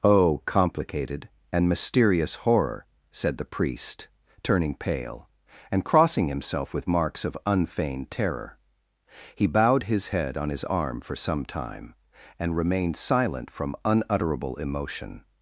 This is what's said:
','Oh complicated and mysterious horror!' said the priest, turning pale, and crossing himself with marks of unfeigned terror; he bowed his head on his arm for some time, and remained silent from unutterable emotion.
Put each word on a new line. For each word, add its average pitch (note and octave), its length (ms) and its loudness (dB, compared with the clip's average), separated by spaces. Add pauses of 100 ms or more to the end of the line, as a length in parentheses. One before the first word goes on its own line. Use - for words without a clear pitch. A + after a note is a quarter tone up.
','Oh F#2 420 6
complicated D2 840 -2 (220)
and F2 180 2
mysterious F2+ 720 2
horror!' D#2 460 0 (240)
said D2 260 -4
the - 80 -8
priest, - 640 -4 (340)
turning E2+ 320 2
pale, A#1+ 560 -6 (420)
and F#2+ 140 0
crossing D#3+ 420 4
himself C#2 460 -4
with D2 140 -4
marks E2+ 360 0
of D#2+ 220 -4
unfeigned D#2+ 640 -2
terror; C2+ 480 -4 (760)
he G2+ 100 4
bowed A#2 480 4
his G2+ 240 -2
head C#2 240 -2
on D2 120 -2
his C#2+ 160 -4
arm C#2+ 340 -2
for - 160 -8
some D2 280 -2
time, A#1 520 -10 (420)
and E2+ 180 -2
remained F2 400 2
silent F#2 540 -2
from C#2+ 240 -6 (100)
unutterable E2+ 760 0
emotion. C#2 680 -6 (180)